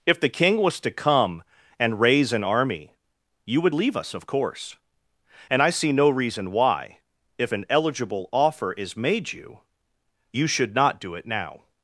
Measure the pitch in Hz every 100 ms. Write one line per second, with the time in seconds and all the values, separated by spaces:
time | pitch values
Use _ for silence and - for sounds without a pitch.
0 | - 165 139 - 175 220 190 - 123 -
1 | 147 143 101 82 - _ _ _ 117 107
2 | 117 139 127 113 98 113 131 85 73 _
3 | _ _ _ _ - 135 175 151 240 196
4 | - 92 - 139 113 - - - _ _
5 | _ _ _ - - 131 151 170 160 135
6 | 147 131 123 107 95 101 127 78 58 -
7 | _ _ _ - 120 104 101 143 160 135
8 | 110 101 92 123 151 - 95 92 95 110
9 | 127 220 165 - - - _ _ _ _
10 | _ _ _ 117 156 - 120 113 139 -
11 | 95 87 113 107 82 - _ _